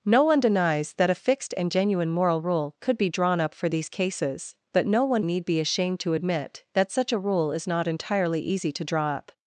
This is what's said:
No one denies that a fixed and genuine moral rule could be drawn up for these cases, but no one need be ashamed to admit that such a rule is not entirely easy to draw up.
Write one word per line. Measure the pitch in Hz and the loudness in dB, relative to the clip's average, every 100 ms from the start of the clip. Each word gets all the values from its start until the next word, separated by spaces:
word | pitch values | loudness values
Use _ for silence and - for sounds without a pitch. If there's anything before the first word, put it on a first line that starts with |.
No | 208 233 | 4 4
one | 311 302 | 4 4
denies | 240 202 175 151 151 | 4 2 2 0 -4
that | - 180 | 0 0
a | |
fixed | 180 - 269 - - | 2 0 -2 -2 -4
and | 175 | 0
genuine | 185 202 185 165 | 0 2 0 0
moral | 170 180 165 | 2 2 2
rule | 170 170 147 _ | 0 0 -2 _
could | - 240 | -4 0
be | 185 | 0
drawn | 170 180 180 | 0 0 2
up | 156 | 0
for | - 170 | -2 -2
these | 160 156 | -2 -4
cases, | - 185 - 143 139 - - _ | -4 -4 -2 -4 -4 -12 -20 _
but | 180 - | 0 2
no | 214 | 2
one | 269 240 | 2 0
need | 175 180 | 0 -2
be | 175 160 | 0 0
ashamed | 156 - 180 185 | 0 -2 -2 -2
to | 170 | -2
admit | 160 180 165 - - _ | -2 0 -4 -6 -14 _
that | 190 196 | 0 0
such | - 247 | -2 -2
a | 214 | -2
rule | 196 185 156 | 0 0 0
is | 156 185 | -2 -2
not | 170 170 | -2 -2
entirely | 160 - 202 175 165 | -4 -2 0 0 -2
easy | - 190 160 | -2 -2 -4
to | - | -6
draw | 160 160 151 | -4 -2 -2
up. | 143 - _ _ | -4 -10 _ _